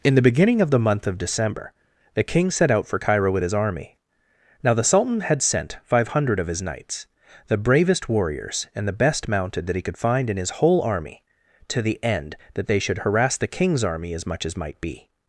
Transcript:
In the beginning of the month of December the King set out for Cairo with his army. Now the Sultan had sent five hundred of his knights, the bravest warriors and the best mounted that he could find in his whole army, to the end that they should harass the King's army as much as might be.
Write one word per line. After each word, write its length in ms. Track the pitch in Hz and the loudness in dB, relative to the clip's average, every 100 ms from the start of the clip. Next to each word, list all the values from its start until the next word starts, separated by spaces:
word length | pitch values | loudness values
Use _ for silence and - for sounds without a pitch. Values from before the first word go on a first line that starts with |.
In 120 | 147 | 4
the 60 | 135 | 6
beginning 420 | 127 123 202 233 | 6 6 4 4
of 80 | 165 | 4
the 80 | 131 | 4
month 260 | 113 101 | 4 2
of 140 | - 92 | -2 -6
December 540 | 90 - 110 - - _ _ _ _ | -6 -2 -2 -4 -12 _ _ _ _
the 80 | - | -4
King 260 | - 165 185 | 0 0 0
set 220 | - 156 | 2 2
out 160 | 107 - | 2 0
for 100 | 98 | -2
Cairo 340 | - 107 98 | 0 2 2
with 120 | 95 | 0
his 120 | 87 | 0
army. 440 | 104 107 87 - _ _ _ _ _ _ _ | 0 -2 -4 -12 _ _ _ _ _ _ _
Now 100 | 127 | 0
the 100 | 117 | 2
Sultan 360 | 110 190 247 226 | 4 2 2 -2
had 220 | - 147 | 0 0
sent 340 | - 101 76 - | 0 -2 -6 -14
five 260 | _ 120 113 | _ 0 2
hundred 300 | 151 139 98 | 0 0 0
of 80 | 85 | -2
his 140 | 82 | -4
knights, 440 | 92 65 - - - _ _ - _ | -6 -10 -12 -14 -14 _ _ -20 _
the 100 | 107 | 0
bravest 500 | 113 139 180 180 - | 4 4 4 0 0
warriors 580 | 110 85 69 50 - - | 0 0 -4 -8 -10 -8
and 140 | - 104 | -6 -4
the 100 | 98 | 0
best 300 | 131 151 - | 0 0 -2
mounted 380 | 101 92 - 85 | -2 -2 -4 -4
that 100 | 90 | -4
he 60 | |
could 160 | 90 87 | -4 -4
find 320 | 117 127 123 | 0 0 0
in 80 | 98 | -2
his 240 | 90 - | -4 2
whole 180 | 160 180 | 2 4
army, 400 | 117 95 73 - _ _ _ _ - | 0 -4 -6 -16 _ _ _ _ -6
to 140 | 127 | -2
the 200 | 110 - | -2 -2
end 360 | 117 95 73 - - | -2 -2 -6 -16 -10
that 140 | - 98 | -8 0
they 120 | 101 | 0
should 200 | - 90 | 0 -2
harass 360 | 110 107 127 - | 0 2 0 -2
the 120 | 107 | -6
King's 360 | - 185 147 | 0 0 0
army 300 | 101 82 87 | -2 -4 -6
as 120 | 82 87 | -8 -6
much 200 | 82 80 | -6 -6
as 100 | 87 | -6
might 240 | 78 - | -8 -8
be. 300 | 85 65 _ _ | -10 -10 _ _